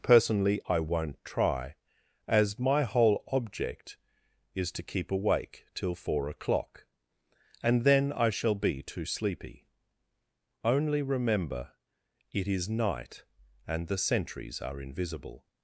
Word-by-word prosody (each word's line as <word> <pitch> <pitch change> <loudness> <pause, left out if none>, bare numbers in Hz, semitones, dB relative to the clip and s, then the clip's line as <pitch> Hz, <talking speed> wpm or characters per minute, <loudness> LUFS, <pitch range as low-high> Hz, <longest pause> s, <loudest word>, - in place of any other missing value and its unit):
Personally 105 -4 +6
I 85 -2 +3
won't 80 -2 -3
try, 65 +3 -1 0.5
as 105 0 +3
my 140 +3 +3
whole 115 -2 +4
object 120 -6 -3 0.6
is 90 -2 -2
to 85 - -6
keep 95 0 -4
awake 95 +2 0
till 90 -2 -2
four 75 -3 -2
o'clock. - - -3 0.8
And 120 0 +3
then 140 +1 +6
I 115 -4 +3
shall 110 0 +1
be 100 -9 0
too - - -7
sleepy. - - -4 1.0
Only 145 +5 +2
remember, 110 - -1 0.6
it 100 -1 -2
is 95 0 -1
night 105 - -2 0.4
and 80 +1 -3
the 100 - -1
sentries 95 -9 -1
are 70 +1 -6
invisible. 80 +3 -7
100 Hz, 125 wpm, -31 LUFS, 85-120 Hz, 1.0 s, Personally